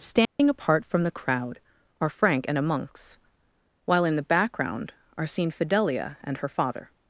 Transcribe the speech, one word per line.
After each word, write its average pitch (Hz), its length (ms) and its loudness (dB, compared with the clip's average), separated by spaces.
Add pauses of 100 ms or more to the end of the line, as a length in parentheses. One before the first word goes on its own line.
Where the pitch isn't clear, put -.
Standing - 480 2
apart 160 340 2
from 170 200 0
the 170 80 0
crowd 123 480 -4 (420)
are 156 80 2
Frank 151 400 0
and 147 80 -2
a 139 60 0
monks, - 560 -4 (680)
while 175 180 4
in 160 120 2
the 147 60 -2
background 147 720 -2 (240)
are 160 80 -4
seen 165 240 -2
Fidelia 156 760 -2
and 139 180 -6
her 139 100 -6
father. - 420 -4 (180)